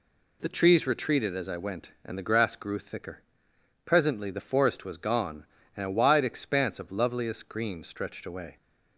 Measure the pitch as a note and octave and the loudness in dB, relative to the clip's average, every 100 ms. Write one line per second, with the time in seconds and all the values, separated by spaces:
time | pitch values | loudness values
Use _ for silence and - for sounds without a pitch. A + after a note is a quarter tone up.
0 | _ _ _ _ - - E3+ E3+ C#3 A#2 | _ _ _ _ -6 4 6 6 4 -2
1 | - D3 G#2+ F#2 F2+ F2 G2 F2+ - _ | 0 0 0 -2 -4 -4 -4 -6 -12 _
2 | - F#2 F#2+ A2+ A2+ - G#2 G2+ - G#2 | -10 -8 2 4 4 2 -6 -6 -6 -10
3 | - D#2+ _ _ _ _ _ _ - E3+ | -10 -14 _ _ _ _ _ _ 2 4
4 | D3 A2 G2+ F#2 - C3+ C3+ - G2 D#2+ | 4 -2 -6 -6 -2 2 2 0 -10 -6
5 | G#2+ A#2 F2+ D#2 - _ _ - G2 G2 | -2 0 -2 -8 -18 _ _ -6 -2 2
6 | B2+ D3+ B2+ - - C#3 B2 - - G2 | 4 4 2 -6 -2 0 0 -4 -8 -2
7 | A#2+ B2 A#2 G#2+ - A2 A2+ F2 E2 - | 0 0 -4 -6 -8 -6 -6 -6 -12 -8
8 | F#2+ - F#2 F2+ E2 - _ _ _ | -8 -8 -10 -10 -10 -14 _ _ _